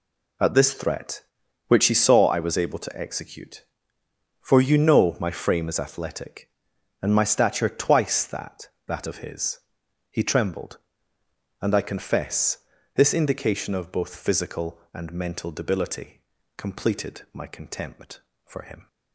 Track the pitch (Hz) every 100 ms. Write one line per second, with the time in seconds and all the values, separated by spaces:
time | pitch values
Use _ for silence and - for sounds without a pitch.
0 | _ _ _ _ 90 123 135 - - 73
1 | - - _ _ _ _ _ 117 - 117
2 | - 120 87 85 82 90 87 85 - -
3 | 87 - - - - - _ _ _ _
4 | _ _ _ _ - 131 131 147 156 139
5 | 90 82 87 - - 87 82 82 76 -
6 | 82 - - - _ _ _ _ _ _
7 | 101 107 104 - 113 - 110 - - 143
8 | 104 - - - - - - _ - 80
9 | 82 - - 110 - - _ _ _ _
10 | _ - 110 131 104 - - - _ _
11 | _ _ _ _ _ _ 101 101 - 98
12 | - 104 73 - - - _ _ _ -
13 | 139 165 147 135 117 101 - 95 85 92
14 | 87 - - 90 87 - 82 - _ 90
15 | 85 87 87 85 87 80 85 95 87 -
16 | - _ _ _ _ - 101 95 120 104
17 | - - - - 73 - 80 - 80 -
18 | - - _ _ _ - - - _ _
19 | _